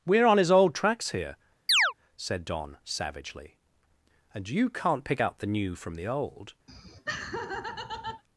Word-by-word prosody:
"We're 215 +7 +6
on 215 -3 +8
his 185 -2 +5
old 185 0 +7
tracks 220 +4 0
here," - - -6 0.8
said 85 -3 -6
Don, 75 -5 -7
savagely, - - -8 0.8
"and 100 -1 -10
you 230 - +1
can't 150 - -1
pick 140 -4 -2
out 120 - -1
the 105 - -6
new 100 -3 -2
from 85 - -11
the 85 +6 -9
old." 135 +4 -6
130 Hz, 135 wpm, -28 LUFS, -, 0.8 s, on